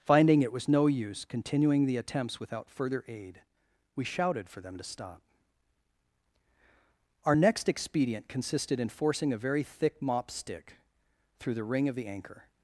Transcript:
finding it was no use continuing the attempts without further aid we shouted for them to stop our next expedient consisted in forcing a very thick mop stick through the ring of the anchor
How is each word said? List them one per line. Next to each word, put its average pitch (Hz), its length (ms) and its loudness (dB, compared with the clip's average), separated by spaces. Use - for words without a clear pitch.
finding 156 360 8
it 120 100 0
was 123 160 -4
no 147 200 4
use 113 380 -2
continuing 143 600 2
the 131 120 -2
attempts 120 420 -6
without 113 300 -10
further 131 380 -6
aid 98 340 -14
we 135 80 -4
shouted 147 460 -2
for - 100 -16
them 92 180 -12
to 90 60 -12
stop 90 380 -14
our 147 120 6
next 180 340 6
expedient 123 640 -2
consisted 131 500 -2
in 117 80 -2
forcing 147 460 0
a 110 40 -2
very 135 260 -2
thick - 380 -2
mop 123 300 -2
stick - 460 -12
through 120 180 -4
the 110 80 -4
ring 131 240 0
of 127 80 -4
the 120 120 -6
anchor - 380 -12